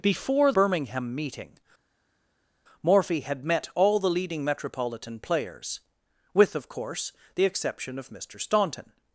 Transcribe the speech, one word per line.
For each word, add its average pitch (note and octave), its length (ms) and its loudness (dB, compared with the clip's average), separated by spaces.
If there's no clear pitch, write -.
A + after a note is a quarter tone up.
Before C4+ 500 4
Birmingham C#3+ 640 0
meeting, B2+ 440 -8
Morphy F3 380 4
had C3 220 -6
met D#3+ 300 -2
all G#3 240 4
the F#3+ 120 2
leading E3+ 340 -2
Metropolitan B2 760 -6
players, G#2 640 -4
with, F#3+ 200 6
of C#3+ 140 -6
course, B2+ 440 -8
the F#3+ 100 4
exception C3 520 -4
of C3 140 -12
Mister G2+ 260 -14
Staunton. - 540 -2